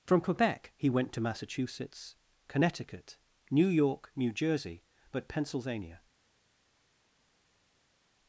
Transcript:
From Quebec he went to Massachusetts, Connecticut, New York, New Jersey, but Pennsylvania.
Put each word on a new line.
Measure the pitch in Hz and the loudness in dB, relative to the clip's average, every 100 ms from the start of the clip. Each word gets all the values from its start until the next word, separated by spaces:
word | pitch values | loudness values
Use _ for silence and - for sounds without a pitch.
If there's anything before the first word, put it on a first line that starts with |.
From | - 175 | 4 2
Quebec | 170 160 226 - - _ | 2 0 0 0 -12 _
he | 143 | 2
went | 127 127 | 2 0
to | - | -2
Massachusetts, | 113 110 107 - 127 - 120 - - _ _ _ - | -4 -4 -8 -6 -6 -6 -12 -12 -18 _ _ _ -4
Connecticut, | 143 170 - - 90 - - _ _ _ | 2 2 0 -12 -14 -18 -20 _ _ _
New | 135 190 | 4 6
York, | 165 143 139 - | 6 4 2 -10
New | - 123 | -2 -2
Jersey, | 104 160 156 95 85 _ _ _ | 0 -2 -2 -4 -14 _ _ _
but | 131 - | -8 -4
Pennsylvania. | 160 147 135 127 117 85 82 _ _ _ _ _ _ _ _ _ _ _ _ _ _ _ _ _ _ _ _ _ _ | -4 -2 -4 -4 -6 -8 -16 _ _ _ _ _ _ _ _ _ _ _ _ _ _ _ _ _ _ _ _ _ _